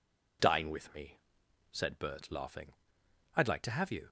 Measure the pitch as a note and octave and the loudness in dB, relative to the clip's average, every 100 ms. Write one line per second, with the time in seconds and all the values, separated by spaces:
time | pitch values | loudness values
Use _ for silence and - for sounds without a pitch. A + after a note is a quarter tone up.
0 | _ _ _ _ - D#2+ D#2 D#2 - D2+ | _ _ _ _ 6 6 2 -4 -6 -12
1 | C#2+ - _ _ _ _ _ - D2+ - | -12 -16 _ _ _ _ _ -2 -2 0
2 | D2+ C#2+ - D2+ C2 - D2 - _ _ | -6 -6 -6 -6 -6 -10 -14 -18 _ _
3 | _ _ _ - A#2 D#2+ - A#2+ F#3+ F#2 | _ _ _ 2 2 0 -2 -2 -2 -4
4 | - | -6